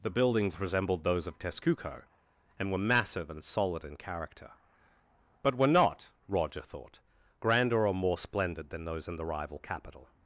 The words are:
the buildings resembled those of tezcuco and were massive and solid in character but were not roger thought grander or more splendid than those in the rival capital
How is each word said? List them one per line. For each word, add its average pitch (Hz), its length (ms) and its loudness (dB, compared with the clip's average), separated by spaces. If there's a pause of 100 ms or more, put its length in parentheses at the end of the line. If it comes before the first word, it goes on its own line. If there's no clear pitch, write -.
the 110 60 -2
buildings 104 500 2
resembled 95 440 0
those 90 240 0
of - 100 -10
tezcuco 82 640 -4 (540)
and 98 140 -2
were 95 60 2
massive 98 520 0
and 78 140 -10
solid 90 400 -2
in 73 140 -12
character - 540 -10 (920)
but 131 120 2
were 135 120 6
not 151 420 4 (180)
roger 82 340 0
thought - 380 -14 (400)
grander 117 460 4
or 101 80 4
more 92 240 2
splendid 87 540 -2
than 82 140 -8
those 82 220 -4
in 87 80 -6
the 80 100 -6
rival 76 340 -6
capital - 480 -12 (180)